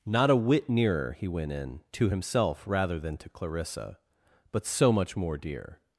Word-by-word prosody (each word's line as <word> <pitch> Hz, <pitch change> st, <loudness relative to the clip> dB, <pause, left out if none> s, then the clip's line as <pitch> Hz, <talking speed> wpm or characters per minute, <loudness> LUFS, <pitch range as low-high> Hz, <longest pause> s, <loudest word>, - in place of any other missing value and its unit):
Not 120 Hz, +6 st, +4 dB
a 140 Hz, -, +9 dB
whit 130 Hz, +4 st, +3 dB
nearer," 105 Hz, -, +2 dB
he 100 Hz, -, -7 dB
went 85 Hz, -4 st, -4 dB
in, 70 Hz, 0 st, -8 dB
to 115 Hz, -5 st, +2 dB
himself 95 Hz, -2 st, 0 dB
rather 95 Hz, -4 st, 0 dB
than 80 Hz, -1 st, -7 dB
to -, -, -18 dB
Clarissa; 85 Hz, -1 st, -7 dB, 0.5 s
"but -, -, -3 dB
so 125 Hz, -, +5 dB
much 95 Hz, -4 st, 0 dB
more 85 Hz, -6 st, -3 dB
dear." 70 Hz, -2 st, -10 dB
90 Hz, 180 wpm, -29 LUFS, 80-115 Hz, 0.5 s, a